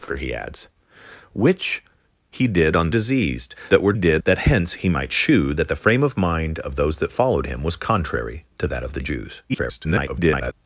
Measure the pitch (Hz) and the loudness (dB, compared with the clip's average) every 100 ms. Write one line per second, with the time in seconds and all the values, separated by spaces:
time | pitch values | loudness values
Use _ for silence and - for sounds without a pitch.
0 | - 69 67 58 - - - _ _ - | -6 -6 -6 -8 -10 -12 -16 _ _ -20
1 | - - - - 127 190 - - _ _ | -20 -20 -12 0 2 2 -2 -6 _ _
2 | _ _ _ - 127 90 78 82 82 113 | _ _ _ -2 0 4 4 4 2 0
3 | 110 135 85 62 - - - 95 98 104 | 0 0 0 -2 -10 -14 2 4 4 4
4 | 87 80 92 92 - 123 85 - 95 76 | 2 4 2 4 4 4 0 -2 0 0
5 | 67 - - 78 69 76 80 78 107 120 | 0 0 4 4 2 0 -2 0 2 4
6 | 143 107 90 82 80 80 - 69 73 80 | 2 0 0 0 -2 -4 -6 -2 -2 0
7 | - - 127 82 69 64 76 - - 110 | -4 0 0 0 -2 -4 -4 -4 0 0
8 | 80 60 57 65 _ - 67 64 65 71 | 0 -4 -6 -10 _ -6 -4 -4 -6 -8
9 | 65 64 50 - _ - 60 - 78 82 | -6 -8 -8 -16 _ -6 -4 -6 -2 -2
10 | 69 67 82 67 64 - | -2 0 2 2 -4 -8